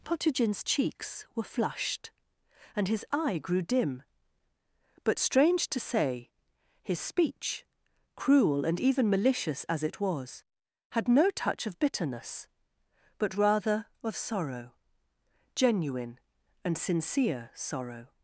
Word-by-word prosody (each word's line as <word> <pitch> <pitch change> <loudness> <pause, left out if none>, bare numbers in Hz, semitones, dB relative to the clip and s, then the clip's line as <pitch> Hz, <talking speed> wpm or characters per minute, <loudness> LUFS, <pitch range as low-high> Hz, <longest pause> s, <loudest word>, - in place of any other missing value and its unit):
Potugin's 260 - +1
cheeks 275 - -1
were - - -1
flushed - - -3 0.6
and 205 -3 +1
his 215 +1 -1
eye 290 - +1
grew 180 +3 0
dim; 165 - 0 1.0
but, - - +2
strange 330 +6 +5
to 260 - -1
say, 130 - -1 0.5
his - - -2
speech, 345 -4 -1 0.5
cruel 205 - +5
and 165 +2 0
even 260 -4 +3
malicious 195 - +2
as 165 -2 -2
it 155 +5 -3
was, 160 -11 -3 0.5
had 230 +1 -1
no 295 +11 +7
touch 370 - -2
of 185 -5 -6
bitterness, 155 - -2 0.7
but 200 -3 -1
rather 210 +1 +3 0.2
of 225 - -3
sorrow, 130 - -4 0.8
genuine 140 - +1 0.4
and 170 -2 0
sincere 165 - 0
sorrow. 120 0 -7
200 Hz, 115 wpm, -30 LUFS, -, 1.0 s, no